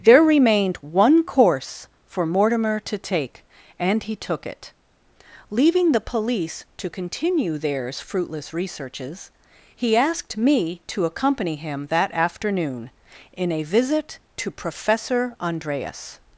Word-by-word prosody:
There 250 +7 +11
remained 225 - +5
one 200 - +5
course - - +2 0.2
for 180 -3 -2
Mortimer 215 +5 +2
to 210 0 -5
take, 170 -9 -4 0.3
and 195 +5 +1
he 220 +1 -6
took - - -6
it. - - -13 0.8
Leaving 330 +9 +4
the 230 - +3
police 220 -7 -3
to 185 - -5
continue 185 - -2
theirs 140 -4 -3
fruitless 160 -6 -5
researches, 160 -3 -7 0.5
he 230 -2 +1
asked 305 -1 +1
me 215 - +2
to 185 - -2
accompany 190 - -1
him 145 -2 -7
that 170 +4 +2
afternoon 165 - -2 0.4
in 180 -1 -3
a 155 -1 -2
visit 255 - 0 0.2
to - - -5
Professor 240 +3 -1
Andreas. 160 -5 -6
195 Hz, 125 wpm, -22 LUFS, 165-240 Hz, 0.8 s, There